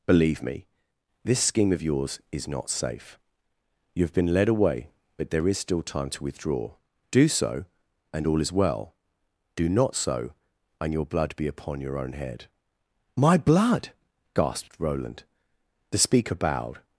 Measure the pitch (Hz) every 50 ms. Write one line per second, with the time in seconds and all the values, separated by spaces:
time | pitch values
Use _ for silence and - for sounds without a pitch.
0 | _ - 90 85 80 80 76 - - 64 - - - _ _ _ _ _ _ _
1 | _ _ _ _ _ - 127 123 - - - 113 104 98 90 78 78 78 73 67
2 | 69 67 - - _ _ - 73 - 76 71 64 - - - - - 62 58 -
3 | - - - _ _ _ _ _ _ _ _ _ _ _ _ _ _ _ _ 90
4 | 87 80 - 92 87 85 87 92 104 110 113 107 104 85 67 58 58 - _ _
5 | _ _ _ - 78 - - 80 80 95 98 - - - 92 85 78 - - 71
6 | 69 69 - - 71 71 - - - 78 71 62 55 55 - _ _ _ _ _
7 | _ _ - 127 147 156 - - - 55 60 69 90 _ _ _ _ _ _ _
8 | _ _ - 78 76 78 78 78 76 - 87 95 98 82 62 52 52 - _ _
9 | _ _ _ _ _ _ _ _ _ _ _ - 85 85 92 117 135 - - -
10 | - - 65 60 58 62 - _ _ _ _ _ _ _ _ _ 80 78 78 78
11 | 76 - - 82 78 73 - - 76 73 - - - 78 73 69 67 67 67 69
12 | 65 64 65 71 69 64 58 - - _ _ _ _ _ _ _ _ _ _ _
13 | _ _ _ 120 139 160 180 170 - 143 156 180 214 240 226 - - - _ _
14 | _ _ _ _ _ _ _ - 82 67 - - - - - - 80 78 71 69
15 | 62 57 58 - - _ _ _ _ _ _ _ _ _ _ _ _ _ - 101
16 | - - - 123 113 - 95 87 87 80 69 62 58 57 62 - _ _ _